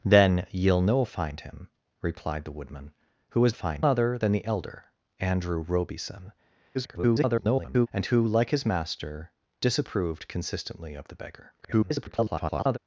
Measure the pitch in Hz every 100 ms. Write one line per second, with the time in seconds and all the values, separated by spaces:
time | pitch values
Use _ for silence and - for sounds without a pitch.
0 | 98 101 95 90 90 92 95 90 92 131
1 | 123 - 78 73 - - 95 _ _ _
2 | 85 80 82 76 76 73 67 69 76 _
3 | _ _ _ 120 120 113 87 76 143 123
4 | 120 123 107 104 113 104 - - _ _
5 | _ _ 95 92 87 85 80 90 87 80
6 | - 98 95 _ _ _ _ 135 123 -
7 | 120 113 127 113 107 131 76 123 120 104
8 | - 120 113 110 120 143 113 90 80 -
9 | 76 76 82 _ _ _ 123 - 127 104
10 | 85 80 - 90 85 87 - - 82 73
11 | - 85 - - - _ - 110 101 -
12 | - - 110 80 78 73 139 127